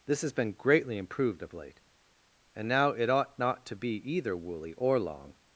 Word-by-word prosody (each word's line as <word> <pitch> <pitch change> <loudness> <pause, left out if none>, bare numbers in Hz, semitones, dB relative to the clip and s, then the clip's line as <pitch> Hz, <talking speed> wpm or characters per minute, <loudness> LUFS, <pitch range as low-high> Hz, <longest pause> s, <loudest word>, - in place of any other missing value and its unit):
This 145 +2 +1
has 150 -4 -2
been 115 -5 -1
greatly 130 - +4
improved 100 - -2
of - - -14
late, - - -15 0.8
and 110 +1 -7
now 135 +4 +5
it 120 -4 0
ought 140 +1 +2
not 125 0 -1
to 115 - -8
be 115 +1 -4
either 150 - -3
woolly 85 -2 -9
or 130 +6 +3
long. 70 - -6
125 Hz, 195 wpm, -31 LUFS, 100-135 Hz, 0.8 s, now